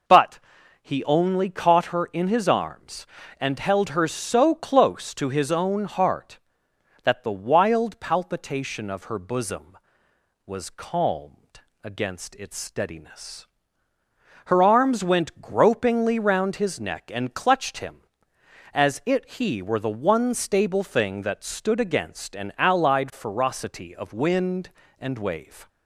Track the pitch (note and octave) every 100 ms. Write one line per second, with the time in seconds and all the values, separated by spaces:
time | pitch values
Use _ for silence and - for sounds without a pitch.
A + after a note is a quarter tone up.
0 | _ F3+ - - _ - - _ - C#3
1 | - D3+ F3+ F#3 F#3+ - F3 E3+ - F3
2 | F3 E3 F#3 A#3+ F3+ A#2 D#2+ - - -
3 | - - - - C3+ C3+ F#3 G3+ D3 D3+
4 | D#3+ - - A#3+ D#4 D#4 - C4+ D3+ -
5 | - - C#3 D3 C#3 E3 F#3 G3+ G3+ -
6 | F#3 D#2+ - - _ _ _ _ _ _
7 | - B2 A2+ G2 G#2+ D#3+ G#3 A3+ A#3 -
8 | - E3+ F3 - - C#3 C3 - G#2 G2
9 | - G#2+ F2+ B2 G#2+ E2+ D#2+ F#2+ _ _
10 | _ _ _ _ - F#2+ - - - F3
11 | D3+ D#2 D2 _ _ - _ _ G#2+ G2
12 | G2+ F2+ - - G2 - - - G2 E2
13 | D2+ - - - - _ _ _ _ _
14 | _ _ _ - - F3+ F#3+ A#3 C4+ A#3
15 | F3+ F3+ D#3+ - - G#2+ F#3 A#3 B3 A#3
16 | A3+ A3+ G#3 F#3+ F#3+ F3+ G3+ D3 G2+ E2
17 | - A2 B2+ - B3 C4 - - F2+ -
18 | _ _ _ _ _ - - - C#3+ C3+
19 | - C4 - - A#3 A2 F#2 A2 A2 G#2+
20 | D#3+ A3 B3 A#3 - G3 G#3 F#3+ F#3+ B2+
21 | G2+ G2 G2+ G2 - - - A3+ G#3 C3+
22 | E2 - - G2 G2 - E3+ F#3 D3 C3+
23 | C3+ - A2+ G2+ C3 - A2 - F2 -
24 | G2 G#2 D3+ F#3 F#3 F#3 F3 _ _ _
25 | C3 B2 G2+ E2 C2+ - - _